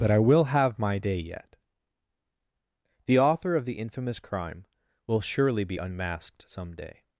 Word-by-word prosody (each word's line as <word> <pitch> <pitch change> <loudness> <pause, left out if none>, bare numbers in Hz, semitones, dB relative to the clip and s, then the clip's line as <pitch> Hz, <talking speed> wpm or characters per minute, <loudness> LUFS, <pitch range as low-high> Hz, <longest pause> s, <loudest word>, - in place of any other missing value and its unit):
But 110 - +2
I 105 - +5
will 140 +10 +6
have 135 -5 +1
my 100 -2 -1
day 100 -1 -3
yet. 85 0 -12 1.5
The 130 0 +4
author 160 +6 +3
of 150 -6 0
the 125 - -5
infamous 115 +2 -7
crime 90 -2 -8 0.4
will 110 -1 0
surely 115 +2 0
be 90 -1 -7
unmasked 90 -1 -8
some 85 -3 -13
day. - - -16
110 Hz, 160 wpm, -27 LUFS, 90-130 Hz, 1.5 s, will